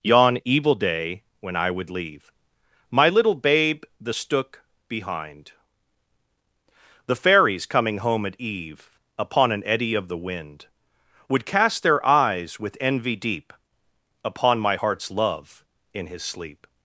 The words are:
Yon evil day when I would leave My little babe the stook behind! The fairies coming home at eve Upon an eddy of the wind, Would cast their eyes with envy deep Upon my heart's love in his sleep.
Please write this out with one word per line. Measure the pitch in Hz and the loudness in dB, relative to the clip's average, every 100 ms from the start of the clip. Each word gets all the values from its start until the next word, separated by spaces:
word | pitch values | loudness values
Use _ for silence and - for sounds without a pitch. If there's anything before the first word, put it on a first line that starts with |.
Yon | 101 120 123 123 | 6 6 6 2
evil | 123 143 147 | -2 0 2
day | 113 98 82 82 87 _ _ | 0 -2 -4 -6 -10 _ _
when | 95 | -8
I | 87 90 | -2 -2
would | 90 85 | -4 -8
leave | 90 82 71 _ _ _ _ _ _ _ | -8 -10 -14 _ _ _ _ _ _ _
My | 123 156 | 2 4
little | 202 226 | 4 2
babe | 156 143 156 156 151 - _ | 0 2 2 2 -4 -12 _
the | 113 | -8
stook | 110 - 139 131 - _ _ _ | -8 -2 -2 -4 -14 _ _ _
behind! | 113 95 82 78 73 73 _ _ _ _ _ _ _ _ _ _ _ _ _ _ _ - | -10 -6 -8 -8 -16 -20 _ _ _ _ _ _ _ _ _ _ _ _ _ _ _ -6
The | 123 | 0
fairies | 185 196 147 92 - | 4 6 4 0 0
coming | 131 113 104 | 0 0 -2
home | 117 110 | -2 -2
at | 101 - | -2 -6
eve | 120 98 80 76 - _ _ - | -10 -10 -12 -16 -20 _ _ -10
Upon | 104 143 127 | -2 2 2
an | 104 | 2
eddy | 101 113 117 110 | 0 -2 0 -2
of | 90 | -4
the | 87 | -8
wind, | 90 90 76 73 - _ _ _ _ _ _ | -6 -8 -10 -18 -20 _ _ _ _ _ _
Would | 131 - | -4 0
cast | 196 220 - | 0 0 0
their | 170 147 131 | 0 2 4
eyes | 147 123 92 87 - | 4 4 -2 -6 -8
with | 104 - | -10 -4
envy | 131 135 120 107 | -2 -2 -4 -6
deep | 117 85 _ - _ _ _ _ _ _ | -6 -6 _ -20 _ _ _ _ _ _
Upon | 110 - 123 120 | -10 0 2 4
my | 104 | 2
heart's | 95 107 98 - | 0 -2 -2 -6
love | 95 107 78 - - _ _ _ | -2 -2 -2 -10 -20 _ _ _
in | 104 82 | -12 -10
his | 87 | -10
sleep. | - 92 82 73 _ _ | -12 -10 -14 -14 _ _